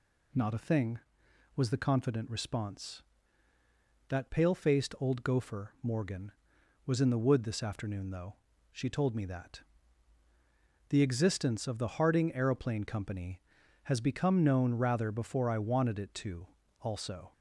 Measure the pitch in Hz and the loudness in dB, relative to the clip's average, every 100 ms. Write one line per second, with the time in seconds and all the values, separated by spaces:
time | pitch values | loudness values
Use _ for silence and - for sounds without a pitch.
0 | _ _ _ 135 107 110 - 160 117 117 | _ _ _ -2 -2 -4 0 0 2 -4
1 | _ _ _ _ _ - 120 - - 135 | _ _ _ _ _ -2 -2 0 2 2
2 | 127 113 113 113 - 123 104 92 - - | 0 -4 -6 -8 -4 -4 -4 -8 -14 -16
3 | _ _ _ _ _ _ _ _ _ _ | _ _ _ _ _ _ _ _ _ _
4 | _ 135 - - 170 185 156 143 - - | _ -6 -2 2 2 4 4 2 2 -4
5 | 131 127 - 127 - 104 98 _ 120 113 | -2 0 0 0 0 -10 -12 _ -2 -2
6 | 98 92 104 _ _ _ _ _ - 127 | -4 -8 -10 _ _ _ _ _ -4 2
7 | 135 117 120 143 110 - 107 98 110 101 | 4 4 4 4 2 -6 -6 -6 -6 -4
8 | 98 92 90 - _ _ _ - 131 147 | -6 -8 -10 -14 _ _ _ -6 -4 0
9 | 139 110 92 87 - - _ _ _ _ | -2 -2 -6 -8 -12 -20 _ _ _ _
10 | _ _ _ _ _ _ _ _ _ 143 | _ _ _ _ _ _ _ _ _ 4
11 | 139 123 185 - 143 110 - 113 117 - | 4 4 2 2 0 -2 -4 -4 -4 2
12 | 160 165 165 131 131 135 - 110 101 110 | 4 4 2 0 0 0 -2 -2 -2 -4
13 | 98 95 90 90 _ _ _ _ - 127 | -4 -6 -8 -10 _ _ _ _ -4 0
14 | 131 - 180 190 151 131 127 117 123 120 | 0 0 2 6 6 6 2 2 0 0
15 | 110 107 110 135 120 113 107 127 123 101 | -2 -4 -4 -2 0 -2 0 2 2 -2
16 | 98 - 107 85 92 _ _ _ 120 104 | -8 -8 -8 -8 -12 _ _ _ -8 -6
17 | - 90 95 _ | -8 -10 -14 _